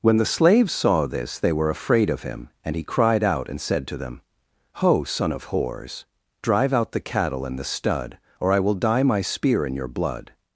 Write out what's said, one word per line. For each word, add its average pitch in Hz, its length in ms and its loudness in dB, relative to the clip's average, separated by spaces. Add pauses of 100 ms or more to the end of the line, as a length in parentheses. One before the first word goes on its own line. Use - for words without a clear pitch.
When 110 160 6
the 110 80 4
slaves 190 480 4
saw 87 320 2
this, 65 320 -6
they 85 160 2
were 78 160 0
afraid 104 400 2
of 71 140 -4
him, 58 260 -10 (160)
and 78 100 -2
he 82 80 -4
cried 113 400 2
out 80 240 0
and 71 140 -8
said 76 260 -2
to 73 100 -8
them, 62 240 -8 (540)
"Ho, 143 280 2
son - 280 -2
of 67 160 -8
whores, 62 580 -6 (360)
drive 117 320 2
out 120 180 0
the - 80 -4
cattle 71 460 -2
and 65 120 -6
the 67 60 -6
stud 67 540 -4 (240)
or 95 100 2
I 98 80 4
will 98 140 0
dye 113 300 0
my 113 180 2
spear 98 440 0
in 67 100 -4
your 65 120 -4
blood." 62 440 -4 (240)